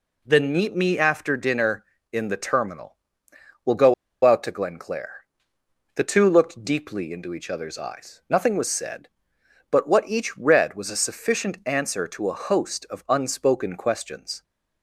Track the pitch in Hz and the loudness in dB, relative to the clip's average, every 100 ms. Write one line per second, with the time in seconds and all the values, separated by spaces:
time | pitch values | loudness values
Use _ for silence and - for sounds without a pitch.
0 | _ _ - 147 143 156 214 180 180 180 | _ _ 2 4 4 0 0 0 0 2
1 | 156 151 - 135 127 120 113 104 _ _ | 2 0 -2 -2 0 2 0 -2 _ _
2 | _ 113 110 98 - 131 107 87 52 _ | _ -6 -4 -4 0 -2 -2 -10 -18 _
3 | _ _ _ - - _ - 120 135 123 | _ _ _ -20 -20 _ -2 6 6 4
4 | _ _ 123 117 - 101 92 85 - 82 | _ _ 6 6 0 -6 -6 -8 -10 -10
5 | - - _ _ _ _ _ _ _ - | -10 -16 _ _ _ _ _ _ _ -6
6 | 135 202 202 170 165 120 110 147 151 104 | 0 4 6 6 4 -6 -4 -4 -4 -8
7 | 80 87 87 85 - 87 80 - 67 - | -8 -8 -8 -10 -8 -8 -8 -10 -12 -12
8 | - - _ 180 233 196 123 - - - | -20 -20 _ 0 0 -2 -4 -6 -8 -12
9 | _ _ _ _ _ _ _ 147 - 208 | _ _ _ _ _ _ _ 0 4 2
10 | - 220 - - 123 151 82 98 98 107 | 2 -6 -6 -4 4 4 4 -4 -8 -4
11 | - - - 226 208 - - 139 143 98 | -6 -4 -2 -2 -2 -6 -4 -4 -2 -4
12 | 82 - 101 82 - 196 - - - 101 | -6 -4 -4 -4 0 0 0 -8 -12 -14
13 | - 135 127 - 139 127 98 90 117 110 | -2 -2 -2 0 2 2 -2 -4 -4 -4
14 | - 69 - - _ _ _ _ | -8 -14 -12 -14 _ _ _ _